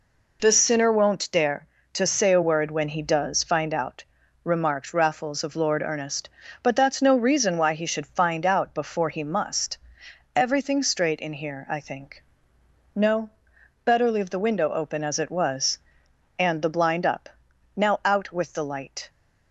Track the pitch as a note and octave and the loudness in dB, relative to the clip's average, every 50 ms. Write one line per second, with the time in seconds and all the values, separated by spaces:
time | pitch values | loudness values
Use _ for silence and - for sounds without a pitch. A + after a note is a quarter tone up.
0 | _ _ _ _ _ _ _ _ A3 G#3+ G#3+ - - - A#3 A3+ A3+ A3+ A3 G#3+ | _ _ _ _ _ _ _ _ 4 4 6 6 4 4 4 4 4 4 4 4
1 | G#3 G#3 G3+ - - - - F3 D#3 C#3+ C#3+ - - _ _ _ _ _ _ - | 4 2 2 -2 -6 -2 0 2 2 2 0 -4 -10 _ _ _ _ _ _ -2
2 | F#3+ F3+ - - A3 G3 F#3 F3+ E3+ E3 D#3 D3+ D3+ D3+ D#3 D#3 D3+ D3+ D3 D#3+ | -2 0 0 2 4 4 4 4 4 4 2 2 0 -2 -2 -4 -4 -2 -4 -8
3 | D3+ - D#3+ D3 C#3+ - D3 - - - F3 D#3+ D#3+ D#3 D#3 D3+ B2+ C3 - - | -2 0 0 0 0 -2 -4 -6 -2 0 -2 -2 0 -2 -4 -4 -4 -6 -10 -16
4 | - _ _ _ _ _ _ _ _ E3+ E3+ E3+ E3 D#3 C#3+ C3+ - - - E3+ | -20 _ _ _ _ _ _ _ _ -2 -2 0 0 0 -2 -2 -8 -4 0 2
5 | D#3+ D#3 D3+ - D#3+ D3+ D3 - - D3+ - D#3+ D#3+ D#3 D3+ D3+ - D#3 D#3 D3 | 2 2 2 -2 -8 -8 -6 -6 -8 -6 -4 -2 0 0 0 0 -2 -4 -6 -6
6 | C#3 C#3+ - - - - _ - - - - - - B3 A3+ - C4+ C4+ - - | -6 -8 -8 -10 -10 -12 _ -20 -20 -20 -20 -2 0 0 4 4 2 2 2 2
7 | C4+ C4+ C4+ B3+ A3+ B3+ D4 D4 A3+ F#3+ E3+ E3 D#3+ D#3 D#3+ D#3 E3+ D#3+ - D#3 | 4 4 4 4 4 2 2 2 2 0 0 2 0 0 0 -2 -6 -6 -6 -6
8 | D3+ - _ - F3+ E3+ E3 D#3+ D#3+ F#3 G3 F#3 C#3+ - _ D#3 D3 - - F3 | -8 -6 _ 0 0 2 0 0 0 2 2 2 0 -2 _ -8 -8 -6 -4 -2
9 | E3 D#3 - D#3+ D3 D3 E3 G#3 - - - - - - - _ - - - _ | -2 -2 -2 -6 -6 -4 -2 -4 -4 -4 -4 -6 -6 -6 -10 _ -16 -20 -20 _
10 | - - - _ _ _ _ - B3+ A#3 C4+ C#4+ C4+ - C#4 C#4+ C4+ - - - | -20 -20 -20 _ _ _ _ 0 2 2 0 -2 0 0 -2 0 0 -2 0 0
11 | F3+ D#3+ D#3 - - D#3 D3+ C#3+ D#3 D3 C#3 C3+ C#3 - D#3+ D3+ - - C#3+ C3+ | 0 0 0 -4 -6 -10 -10 -8 -8 -10 -10 -10 -8 -8 -8 -8 -6 -10 -12 -12
12 | C#3 - - - _ _ _ _ _ _ _ _ _ _ _ _ _ _ _ G3+ | -12 -20 -20 -20 _ _ _ _ _ _ _ _ _ _ _ _ _ _ _ 0
13 | G#3 G#3+ A3 A3 A3+ G#3+ _ _ _ _ _ _ _ _ _ _ _ A#3+ A#3 A#3 | 2 2 2 0 -4 -8 _ _ _ _ _ _ _ _ _ _ _ 2 2 4
14 | B3 A#3 A3 G#3 G3+ F3+ - F#3 G3+ A3+ A3 F3+ D#3 D3 - D#3+ D#3 - D#3+ D3+ | 4 2 2 0 -2 -2 -4 -2 0 0 0 0 0 0 0 -4 -4 -4 -4 -4
15 | D3+ D3 D3 D#3 D#3 - D#3+ F3+ F3 C#3+ C3+ C3+ - - - - _ _ _ _ | -4 -4 -2 -4 -4 -4 -2 0 0 0 -2 -2 -4 -4 -4 -6 _ _ _ _
16 | _ _ _ _ _ _ _ - F3+ F3 E3 D#3 D#3 E3 D#3+ E3+ E3+ D#3+ E3 E3+ | _ _ _ _ _ _ _ 0 0 0 0 0 -2 -2 0 2 2 2 0 0
17 | F3 D#3+ A2+ - _ - _ _ _ _ _ _ _ _ _ - G3+ G#3+ G3+ - | 0 0 -2 -2 _ -20 _ _ _ _ _ _ _ _ _ 0 2 2 2 2
18 | - G3 G3+ G3+ C#4+ - E3+ F3 E3+ - - E3 D3+ C#3+ C#3+ C3+ C3+ - _ - | 2 2 2 2 0 -4 -4 -4 -4 -4 -4 -6 -4 -4 -6 -8 -10 -12 _ -16
19 | - - _ _ _ _ _ _ _ _ | -16 -16 _ _ _ _ _ _ _ _